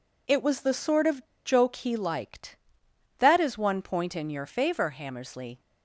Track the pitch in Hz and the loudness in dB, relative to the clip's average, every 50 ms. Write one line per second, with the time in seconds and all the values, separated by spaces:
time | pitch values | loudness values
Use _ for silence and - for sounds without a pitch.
0 | _ _ _ _ _ - 277 262 208 294 277 - - 262 254 - - - 302 302 | _ _ _ _ _ 0 0 2 2 0 -2 0 0 -2 -2 -2 0 2 2 4
1 | 302 320 302 262 _ _ _ _ _ - 262 247 247 247 - - - 247 233 220 | 4 2 0 -2 _ _ _ _ _ 2 4 4 4 4 0 -6 -4 -4 -4 -2
2 | 196 170 160 135 104 _ - - - - - _ _ _ _ _ _ _ _ _ | -2 -2 -2 -4 -6 _ -14 -20 -20 -20 -20 _ _ _ _ _ _ _ _ _
3 | _ _ _ _ 247 277 320 349 339 269 - 208 208 202 190 190 190 - - 170 | _ _ _ _ 6 6 6 6 2 0 -2 0 0 0 0 -2 -4 -2 -2 -2
4 | 175 180 - 170 151 151 147 143 139 - - 233 269 330 349 - 190 151 131 139 | -2 -2 -4 -6 -6 -6 -6 -6 -8 -6 -2 -2 0 0 0 -2 -2 -4 -4 -8
5 | 151 135 127 123 127 - - 131 127 120 123 _ _ _ _ _ | -12 -10 -10 -10 -12 -12 -12 -12 -12 -12 -12 _ _ _ _ _